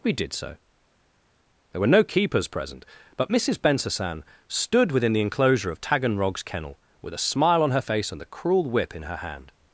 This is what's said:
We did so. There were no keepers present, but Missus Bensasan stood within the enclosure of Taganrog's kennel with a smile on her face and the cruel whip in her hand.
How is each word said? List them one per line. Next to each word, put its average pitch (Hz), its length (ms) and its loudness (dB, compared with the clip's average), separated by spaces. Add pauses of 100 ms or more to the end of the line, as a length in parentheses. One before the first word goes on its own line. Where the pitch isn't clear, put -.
We 226 100 2
did 82 200 -4
so. 71 220 -10 (1160)
There 90 80 -2
were 113 140 6
no 214 80 8
keepers 180 440 0
present, 69 380 -8 (300)
but 135 160 -2
Missus 233 280 0
Bensasan 98 640 -2 (260)
stood 226 440 2
within 117 220 2
the 107 80 2
enclosure 107 480 2
of 80 100 -8
Taganrog's 104 640 0
kennel 76 360 -10 (220)
with 85 140 -10
a - 140 -4
smile 165 340 2
on 143 100 2
her 131 100 2
face 110 300 -4
and 78 100 -10
the - 60 -14
cruel 180 380 0
whip 117 320 -2
in 78 80 -10
her 80 140 -8
hand. 69 340 -12 (220)